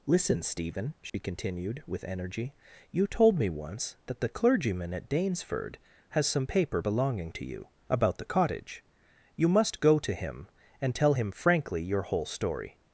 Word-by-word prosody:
'Listen, 175 Hz, -, +4 dB
Stephen,' 90 Hz, -, -4 dB
she 100 Hz, -, -6 dB
continued, 95 Hz, -, -5 dB
with -, -, -6 dB
energy: 95 Hz, +8 st, -6 dB, 0.3 s
'you 190 Hz, +4 st, +2 dB
told 225 Hz, -1 st, +6 dB
me 105 Hz, -10 st, +2 dB
once 80 Hz, -, -6 dB
that 125 Hz, -1 st, -6 dB
the 120 Hz, -, -1 dB
clergyman 100 Hz, -, +2 dB
at 90 Hz, -, -8 dB
Danesford 180 Hz, +5 st, -2 dB, 0.3 s
has 150 Hz, -2 st, +2 dB
some 145 Hz, -3 st, +2 dB
paper 180 Hz, +1 st, +1 dB
belonging 105 Hz, -5 st, 0 dB
to -, -, -8 dB
you, 65 Hz, -, -10 dB, 0.2 s
about -, -, +2 dB
the -, -, -8 dB
cottage. -, -, -1 dB, 0.5 s
You 165 Hz, +1 st, +4 dB
must 215 Hz, +4 st, +4 dB
go 155 Hz, 0 st, +8 dB
to 125 Hz, -9 st, -2 dB
him, 85 Hz, -, -8 dB, 0.3 s
and 130 Hz, -2 st, 0 dB
tell 150 Hz, -1 st, +5 dB
him 115 Hz, -7 st, -1 dB
frankly 165 Hz, -, +2 dB
your 95 Hz, +3 st, -1 dB
whole -, -, -2 dB
story. -, -, -4 dB
125 Hz, 165 wpm, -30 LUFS, 95-155 Hz, 0.5 s, go